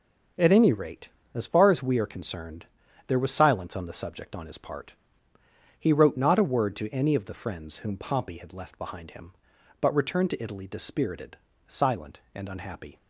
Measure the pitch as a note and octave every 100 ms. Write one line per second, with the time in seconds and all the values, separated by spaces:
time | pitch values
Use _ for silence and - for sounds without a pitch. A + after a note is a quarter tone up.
0 | _ _ _ - E3+ G3+ A3+ G2+ E2 D#2+
1 | - _ _ A#2+ - E3 G3 E3 B2+ B2
2 | G#2 F#2 - F2 E2 E2 - _ _ _
3 | - B2+ C3 - D3+ G#2 F2 G2 F2 -
4 | F2 - - F#2+ D#2+ - - D2+ - _
5 | _ _ _ _ _ _ _ _ E3 D3+
6 | D3+ B2+ C#3 F#3 F3 B2 G#2 - G#2+ B2+
7 | D3+ C#3+ G2+ F2 A#2 F2 D#2 - G#2+ G2
8 | - C3+ A2 E2+ E2 F#2 F2 _ E2 E2
9 | E2 D#2+ E2+ _ _ _ _ _ C#3+ D3
10 | C#3 F3+ F#3 - A2 G2 F#2+ G#2 - -
11 | A2 E2 B1 - _ _ _ - C3+ G#2+
12 | D2 - _ G#2 G2 F#2+ F#2 E2+ D2 -